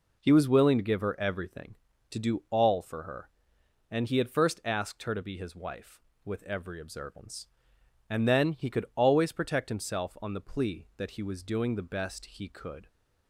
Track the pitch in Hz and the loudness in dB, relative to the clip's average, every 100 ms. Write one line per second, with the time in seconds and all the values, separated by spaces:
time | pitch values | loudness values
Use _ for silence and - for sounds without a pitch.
0 | _ _ - 151 139 135 143 127 104 104 | _ _ 6 6 8 6 8 4 2 0
1 | 104 - 101 92 85 - - - _ _ | 0 0 -2 -2 -8 -10 -16 -20 _ _
2 | _ 113 113 110 _ 113 113 92 - 82 | _ -2 0 -2 _ 4 4 4 -4 -12
3 | 82 65 - _ _ _ _ _ _ 113 | -10 -12 -14 _ _ _ _ _ _ -4
4 | 120 127 120 - 165 - 117 107 104 - | 0 2 2 2 2 0 -4 -2 -4 -8
5 | - 104 95 92 90 87 87 64 - - | -6 -4 -6 -10 -10 -10 -12 -12 -18 -20
6 | _ _ - 95 - 98 90 85 80 - | _ _ -10 -8 -6 -6 -6 -12 -12 -12
7 | 71 - - - - _ _ _ _ _ | -12 -14 -16 -16 -16 _ _ _ _ _
8 | _ 110 117 131 156 156 131 117 - - | _ 0 4 4 2 -2 -4 -4 -6 2
9 | 127 147 165 - 127 139 - 107 - 98 | 4 6 2 -4 -4 -4 -4 -8 -4 -6
10 | 90 - 104 98 - 143 120 80 - - | -6 -8 -8 -8 -6 -2 -2 -4 -14 -10
11 | 98 - 98 92 95 110 120 107 87 98 | -8 -6 -8 -8 -4 -2 0 -2 -4 -6
12 | 92 - - - 95 - 90 71 - _ | -6 -10 -16 -12 -12 -12 -14 -14 -18 _
13 | _ _ | _ _